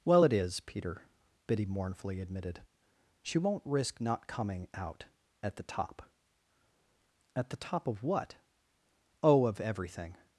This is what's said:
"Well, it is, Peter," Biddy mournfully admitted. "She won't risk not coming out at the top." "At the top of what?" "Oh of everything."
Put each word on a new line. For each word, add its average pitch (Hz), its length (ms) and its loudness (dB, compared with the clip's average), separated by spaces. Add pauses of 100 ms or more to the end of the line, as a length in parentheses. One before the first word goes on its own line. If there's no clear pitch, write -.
"Well, 175 220 8
it 139 80 6
is, 92 300 0
Peter," 92 420 -8 (420)
Biddy 107 200 0
mournfully 95 560 -4
admitted. 92 400 -8 (600)
"She - 160 -4
won't 190 280 -2
risk 139 340 -2
not 117 280 -2
coming 98 460 -4
out 87 320 -8 (380)
at 101 140 -6
the 95 60 -12
top." - 460 -8 (1300)
"At 123 140 -4
the - 80 -8
top - 280 -6
of 107 160 -2
what?" 160 340 -4 (840)
"Oh 143 240 8
of 107 140 -2
everything." 90 560 -6 (220)